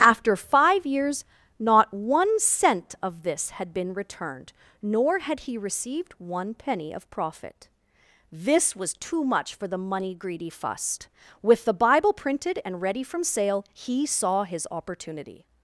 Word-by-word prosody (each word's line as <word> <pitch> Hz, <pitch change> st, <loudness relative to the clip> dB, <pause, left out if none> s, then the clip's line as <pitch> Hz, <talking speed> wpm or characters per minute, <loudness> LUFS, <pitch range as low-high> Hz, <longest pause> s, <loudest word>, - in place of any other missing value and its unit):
After 230 Hz, -2 st, +8 dB
five 315 Hz, -, +5 dB
years, 280 Hz, 0 st, -1 dB, 0.3 s
not 220 Hz, -2 st, +6 dB
one 310 Hz, -, +2 dB
cent 320 Hz, -, +4 dB
of 175 Hz, -3 st, -6 dB
this 165 Hz, -3 st, -3 dB
had 185 Hz, -3 st, -9 dB
been 185 Hz, +1 st, -4 dB
returned, 165 Hz, -8 st, -9 dB, 0.3 s
nor 235 Hz, -, +2 dB
had 310 Hz, -6 st, -4 dB
he 250 Hz, -4 st, -7 dB
received 250 Hz, -, -4 dB
one 180 Hz, +4 st, -7 dB
penny 220 Hz, -, -5 dB
of -, -, -12 dB
profit. 160 Hz, -1 st, -8 dB, 0.6 s
This 280 Hz, -, +3 dB
was 185 Hz, -4 st, -4 dB
too 330 Hz, -2 st, -3 dB
much 255 Hz, -4 st, 0 dB
for 200 Hz, -, -8 dB
the 190 Hz, 0 st, -5 dB
money 190 Hz, 0 st, -4 dB
greedy 170 Hz, -2 st, -8 dB
Fust. 160 Hz, -, -5 dB, 0.3 s
With 230 Hz, +2 st, +5 dB
the 225 Hz, -, +3 dB
Bible 295 Hz, -, +5 dB
printed 285 Hz, +6 st, -3 dB
and 185 Hz, -3 st, -7 dB
ready 195 Hz, +8 st, -2 dB
from 345 Hz, +6 st, -5 dB
sale, 200 Hz, -8 st, 0 dB
he 260 Hz, +4 st, -2 dB
saw 195 Hz, -7 st, +2 dB
his 170 Hz, -5 st, -6 dB
opportunity. 160 Hz, -5 st, -10 dB
215 Hz, 155 wpm, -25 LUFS, 185-280 Hz, 0.6 s, After